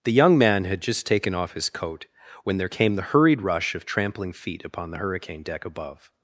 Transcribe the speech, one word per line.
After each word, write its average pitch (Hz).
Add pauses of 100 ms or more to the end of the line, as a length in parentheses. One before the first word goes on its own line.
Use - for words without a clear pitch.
The 120
young 147
man 107
had 92
just -
taken 101
off 90
his -
coat - (360)
when 95
there 92
came 110
the 95
hurried 147
rush 87
of 85
trampling 98
feet -
upon 85
the 82
hurricane 90
deck 80
above. 78 (140)